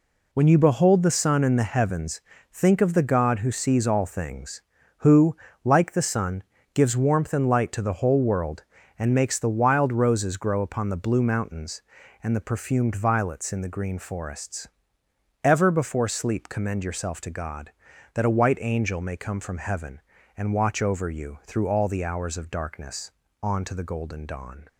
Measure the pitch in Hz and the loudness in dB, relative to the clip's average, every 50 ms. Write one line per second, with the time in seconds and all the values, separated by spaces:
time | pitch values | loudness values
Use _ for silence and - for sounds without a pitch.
0 | _ _ _ _ _ _ _ 139 143 156 165 156 156 151 127 117 175 185 196 190 | _ _ _ _ _ _ _ 4 6 8 8 8 8 6 4 6 6 6 6 6
1 | 175 175 - - - 156 147 143 139 131 127 123 113 101 - 127 113 98 95 85 | 4 2 0 2 0 2 2 2 2 2 2 2 0 0 0 0 0 0 0 -4
2 | 80 82 - - _ _ - - _ _ _ - - 185 196 185 208 175 170 175 | -6 -8 -10 -12 _ _ -20 -20 _ _ _ 2 4 4 4 4 2 2 2 0
3 | 147 123 135 123 123 120 120 101 107 127 113 - - 135 131 123 113 117 107 104 | 2 2 2 2 4 2 0 0 -2 -4 -4 -2 0 2 2 2 4 2 2 0
4 | 95 - - 95 82 71 67 67 69 - - - _ _ _ _ _ _ _ _ | 0 -2 -4 -6 -6 -6 -8 -12 -14 -14 -16 -18 _ _ _ _ _ _ _ _
5 | - 147 151 151 156 165 - _ - - _ _ _ 123 135 165 175 - - 180 | 6 8 8 8 6 4 2 _ -18 -20 _ _ _ 2 4 4 2 0 -2 -4
6 | - - - 113 98 90 92 95 - _ _ _ _ _ _ 143 143 123 117 127 | -4 -2 -2 -2 -2 -2 -4 -6 -10 _ _ _ _ _ _ 2 2 2 2 0
7 | 131 143 151 156 156 - - 143 135 127 123 120 117 - - - 101 104 90 - | 2 2 2 2 0 0 -2 0 2 2 2 2 2 -2 -4 -4 -4 -4 -2 0
8 | 127 127 135 139 131 117 104 90 85 76 76 - _ _ _ - _ _ _ - | 2 2 2 2 2 2 0 0 -2 -4 -8 -10 _ _ _ -20 _ _ _ -2
9 | 113 120 123 131 131 123 - - - 117 110 110 120 127 135 147 143 131 120 117 | 0 2 2 2 0 0 -2 -4 -2 -2 0 2 2 4 4 4 2 2 2 2
10 | 123 120 117 107 101 95 90 95 - 107 101 101 101 - - 113 107 101 95 87 | 2 2 2 0 0 -4 -6 -4 -2 -2 0 0 -2 -4 -4 -4 -4 -4 -4 -4
11 | - 113 120 127 123 117 113 113 113 - 80 82 80 82 - - _ _ _ - | -2 0 0 2 2 2 0 -2 -4 -6 -8 -10 -10 -10 -12 -16 _ _ _ -20
12 | - - _ _ - 113 117 107 - - 120 - - - 131 127 120 117 101 98 | -20 -20 _ _ -4 -2 -2 -2 -2 -4 -6 -6 -2 -2 0 0 0 0 -2 0
13 | 104 113 113 113 104 90 76 - - - 101 95 92 90 87 98 98 95 92 90 | 0 0 2 2 0 -2 -6 -8 -8 -8 -6 -6 -6 -6 -6 -6 -4 -4 -6 -8
14 | - - 95 87 82 76 71 - - - - - - - _ _ _ _ _ _ | -8 -8 -8 -8 -8 -8 -10 -12 -14 -14 -14 -16 -16 -16 _ _ _ _ _ _
15 | _ _ _ _ _ _ _ _ - 139 156 151 180 185 165 160 139 - - 127 | _ _ _ _ _ _ _ _ 2 2 4 6 4 2 2 0 -2 -2 -2 -2
16 | 120 107 - - - 120 110 90 _ - - 110 101 101 101 101 92 92 87 - | -2 -2 -2 -4 -2 -2 -2 -2 _ -8 -6 -6 -4 -4 -4 -4 -4 -6 -6 -6
17 | - 92 82 - - 90 82 92 85 80 76 73 73 - _ _ _ - - - | -6 -8 -8 -8 -10 -10 -10 -8 -8 -8 -10 -12 -14 -18 _ _ _ -20 -20 -20
18 | - _ _ 117 113 117 113 117 117 127 135 - - 117 117 117 113 95 95 85 | -20 _ _ 0 2 2 4 4 4 4 2 0 -2 -2 0 0 0 -2 -2 -4
19 | 87 90 90 - - 110 101 101 - - 92 85 - 101 101 87 78 71 65 71 | -6 -6 -8 -8 -8 -8 -8 -6 -6 -8 -10 -8 -6 -6 -6 -6 -6 -12 -16 -18
20 | _ _ _ _ _ _ _ - 104 104 104 104 107 107 - - 110 101 98 87 | _ _ _ _ _ _ _ -6 -4 -2 0 0 0 0 0 0 -2 -2 -2 -2
21 | 92 85 80 78 73 71 76 - _ - - 113 104 90 101 107 104 98 98 95 | -4 -6 -6 -8 -10 -12 -14 -16 _ -6 -4 -2 -2 0 0 0 0 0 -2 -4
22 | 87 85 87 90 87 85 80 87 80 80 - 85 80 76 - - 76 69 - - | -4 -4 -6 -6 -6 -6 -8 -10 -10 -8 -8 -8 -8 -8 -10 -14 -14 -12 -12 -14
23 | - - _ _ _ _ _ _ - 104 101 95 92 - 92 90 90 - 87 80 | -14 -16 _ _ _ _ _ _ -4 -4 -2 -2 -4 -6 -8 -10 -8 -8 -8 -8
24 | 82 80 78 76 76 76 78 67 65 62 64 73 78 _ _ | -8 -10 -10 -12 -10 -10 -12 -12 -12 -16 -18 -20 -20 _ _